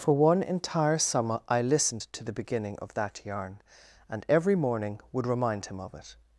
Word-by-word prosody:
For 150 Hz, -, +5 dB
one 160 Hz, +6 st, +6 dB
entire 160 Hz, -3 st, 0 dB
summer 115 Hz, -7 st, +1 dB
I 120 Hz, 0 st, +3 dB
listened 125 Hz, -3 st, +3 dB
to 110 Hz, -, -10 dB
the 115 Hz, 0 st, -7 dB
beginning 105 Hz, -1 st, -5 dB
of -, -, -12 dB
that 105 Hz, -3 st, -5 dB
yarn 100 Hz, 0 st, -8 dB, 0.5 s
and 110 Hz, -1 st, -8 dB
every 170 Hz, +7 st, +5 dB
morning 110 Hz, -, -2 dB
would 130 Hz, -1 st, -3 dB
remind 120 Hz, -5 st, -1 dB
him 95 Hz, -, -11 dB
of 95 Hz, 0 st, -12 dB
it. -, -, -17 dB
120 Hz, 190 wpm, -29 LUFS, 105-150 Hz, 0.5 s, one